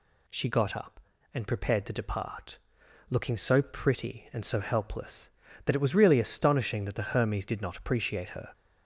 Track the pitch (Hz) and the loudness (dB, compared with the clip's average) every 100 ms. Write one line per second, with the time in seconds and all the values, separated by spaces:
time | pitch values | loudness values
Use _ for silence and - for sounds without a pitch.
0 | _ _ _ - 123 117 101 - - - | _ _ _ -6 0 0 0 -2 -10 -16
1 | _ _ _ - 104 117 - 110 - 107 | _ _ _ -8 -4 -2 2 0 0 -6
2 | - 110 - - - - _ _ - - | -4 -4 -6 -10 -16 -20 _ _ -20 -20
3 | - 127 - 113 - 131 143 - 143 123 | -4 -4 -2 -2 4 4 2 0 0 0
4 | 113 117 - 120 - 110 - 113 - - | -4 -10 -10 -8 -2 -2 0 -2 -2 -10
5 | - - - _ - - - 139 139 170 | -8 -12 -14 _ -20 -4 -2 2 2 6
6 | 202 135 107 - 147 143 113 107 101 98 | 8 8 4 2 4 4 0 -4 -4 -4
7 | 107 127 113 104 - 107 95 - - 123 | 0 2 2 0 -2 -4 -4 -8 -2 -2
8 | - 101 - - - - _ _ | 0 -4 -6 -10 -14 -20 _ _